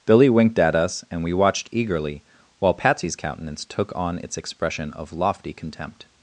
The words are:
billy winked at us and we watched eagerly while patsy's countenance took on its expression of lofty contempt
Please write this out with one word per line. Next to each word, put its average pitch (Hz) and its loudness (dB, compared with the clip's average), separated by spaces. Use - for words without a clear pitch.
billy 120 8
winked 113 4
at 80 4
us 85 0
and 82 -6
we 85 -2
watched 98 2
eagerly 80 -4
while 92 2
patsy's 92 0
countenance 76 -10
took - -4
on 87 -4
its - -12
expression 78 -6
of 76 -12
lofty 87 -2
contempt - -14